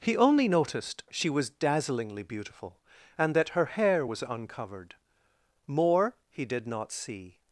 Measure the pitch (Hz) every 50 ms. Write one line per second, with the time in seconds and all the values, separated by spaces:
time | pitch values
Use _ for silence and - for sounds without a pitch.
0 | - 226 226 208 233 277 294 285 269 214 175 170 147 - - 120 - - - -
1 | _ _ - - - 165 139 147 135 117 _ _ 160 147 147 156 143 - 131 117
2 | 113 107 101 104 98 - 110 104 104 - - - - 92 - _ _ _ - -
3 | - - _ - 156 156 151 160 156 - - 175 165 - - 214 220 202 190 165
4 | 139 120 110 - 131 127 120 113 113 104 - - 113 95 101 95 90 85 - _
5 | _ _ _ _ _ _ _ _ _ _ _ _ _ - 139 151 170 170 170 180
6 | 202 233 - _ _ _ _ - 135 110 127 123 110 120 117 107 107 - - -
7 | - - 110 98 92 90 87 _ _ _